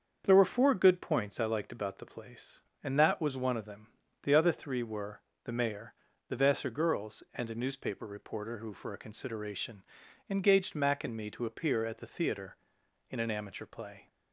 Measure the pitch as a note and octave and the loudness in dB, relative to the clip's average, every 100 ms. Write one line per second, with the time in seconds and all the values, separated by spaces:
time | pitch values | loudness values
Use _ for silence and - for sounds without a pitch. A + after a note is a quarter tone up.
0 | _ _ - F#3+ F3+ - C#4 G3+ F#3 F3+ | _ _ 6 8 8 4 4 6 6 4
1 | - C#3 G#2 - A2 A2 G2+ A#2 G2+ - | 0 0 0 -2 0 0 -4 -6 -6 -6
2 | - - G#2+ A#2 - - _ _ C#3+ C3+ | -14 -14 -16 -14 -14 -14 _ _ -2 4
3 | D#3+ - D3+ C3 B2+ A#2+ G#2 G#2 G#2+ _ | 4 4 -2 0 -2 -2 -6 -14 -18 _
4 | _ _ C#3+ D3 E3 - D3+ B2+ A#2 G#2+ | _ _ 4 6 4 0 -4 -4 -2 -4
5 | G2+ G#2+ _ _ - A#2+ A#2 G#2 A2+ _ | -6 -10 _ _ -6 -2 -2 -2 -12 _
6 | _ _ _ B2 C#3 C3+ B2+ A#2+ E3 A#2+ | _ _ _ 2 2 2 -2 -2 0 0
7 | G#2+ - - - A#2 A2+ B2+ C3+ A#2+ G2 | -4 -12 -12 -8 -4 -2 -4 -2 -6 -6
8 | G#2+ G2+ - G#2+ G#2+ A2+ A2 F#2+ A#2 G2+ | -10 -12 -6 -6 -6 -8 -8 -8 -10 -10
9 | A#2 - B2+ A2 G#2 G2+ - G#2 _ - | -10 -8 -6 -6 -6 -6 -10 -12 _ -20
10 | - - _ G3 G3 G3 - D3+ C#3+ C#3+ | -20 -20 _ 2 4 4 2 0 0 0
11 | C3+ A2+ G#2 - A#2 - D#3+ A#2 A2+ A2 | -4 -6 -8 -4 -4 -2 0 0 -2 -6
12 | B2 - D#3 G2+ F#2+ - _ _ _ _ | -12 -2 -2 -2 -8 -16 _ _ _ _
13 | _ A#2+ A#2 G#2+ G#2 - G#2+ - G#2 G2+ | _ -4 -2 -2 -4 -10 -12 -12 -12 -14
14 | - _ _ | -20 _ _